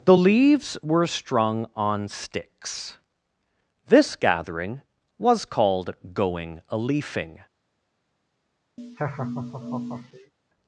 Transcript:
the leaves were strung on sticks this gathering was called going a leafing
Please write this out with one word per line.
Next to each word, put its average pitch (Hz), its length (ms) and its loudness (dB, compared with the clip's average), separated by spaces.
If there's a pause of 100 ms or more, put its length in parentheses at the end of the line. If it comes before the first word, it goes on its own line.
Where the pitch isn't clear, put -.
the 185 120 10
leaves 240 640 4
were 165 240 0
strung 113 600 -2 (100)
on 104 320 -2
sticks - 880 -12 (880)
this 277 280 6
gathering 90 640 -2 (380)
was 226 260 2
called 95 500 0 (200)
going 85 560 -2
a 110 80 -4
leafing 113 600 -4 (3250)